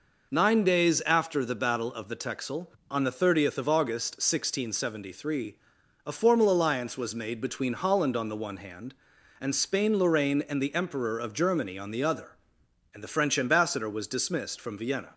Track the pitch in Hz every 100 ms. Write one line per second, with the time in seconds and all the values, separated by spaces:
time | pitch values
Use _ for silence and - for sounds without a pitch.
0 | _ _ _ 147 202 226 185 175 170 151
1 | 151 165 151 147 120 117 123 117 117 120
2 | 101 117 123 110 - 147 180 _ _ 139
3 | 135 - 180 165 143 - 127 156 143 117
4 | - - - 165 - - 117 - 127 107
5 | 98 92 147 151 107 - _ _ _ _
6 | - - 226 240 208 180 160 131 120 -
7 | 117 113 110 117 123 - 131 117 190 196
8 | 147 120 110 107 107 98 101 87 123 -
9 | _ _ _ _ 135 135 - 190 214 208
10 | 180 160 139 143 - 143 143 165 180 139
11 | 117 113 117 107 180 175 101 92 101 113
12 | 151 156 - _ _ _ _ _ _ 104
13 | 104 156 147 143 123 160 165 131 110 107
14 | 104 127 - 165 98 - 120 101 117 135
15 | -